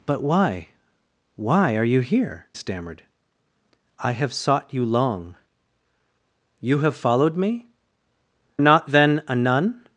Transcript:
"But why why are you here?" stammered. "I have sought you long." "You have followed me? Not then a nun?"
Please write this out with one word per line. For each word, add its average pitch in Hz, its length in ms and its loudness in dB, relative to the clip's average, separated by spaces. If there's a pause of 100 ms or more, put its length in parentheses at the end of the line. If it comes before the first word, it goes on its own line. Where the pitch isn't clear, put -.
"But 139 180 -2
why 143 460 -2 (680)
why 127 400 0
are 110 80 0
you 123 160 2
here?" 127 540 -4
stammered. 85 480 -10 (960)
"I 123 140 -4
have 123 200 -4
sought - 400 -2
you 123 140 -2
long." 110 520 -2 (1200)
"You 139 220 0
have 143 140 0
followed 135 400 2
me? 214 300 -4 (960)
Not 151 280 4
then 147 380 4
a 127 100 -2
nun?" 131 480 0 (140)